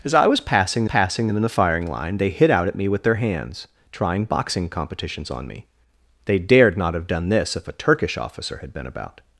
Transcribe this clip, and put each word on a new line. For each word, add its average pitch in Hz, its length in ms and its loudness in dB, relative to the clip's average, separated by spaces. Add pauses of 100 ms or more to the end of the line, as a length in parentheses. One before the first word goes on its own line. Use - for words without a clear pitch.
As 143 100 -2
I 156 140 6
was 269 140 2
passing 110 440 0
passing 107 440 2
them 104 100 0
in 107 60 0
the 113 60 0
firing 85 400 2
line 80 280 -6
they 98 120 0
hit 156 220 2
out 92 160 2
at - 80 -4
me 98 140 -2
with 101 140 -2
their 113 120 2
hands, 95 540 -4 (220)
trying 95 340 -2
boxing - 440 -2
competitions - 640 -8
on 64 180 -8
me. - 200 -14 (580)
They 98 140 0
dared 104 380 6
not 85 160 -2
have 85 140 -6
done 87 220 -2
this 104 260 0
if - 120 -8
a 85 60 -12
Turkish - 440 0
officer - 400 -10
had - 160 -14
been 65 140 -10
about. 57 340 -12 (180)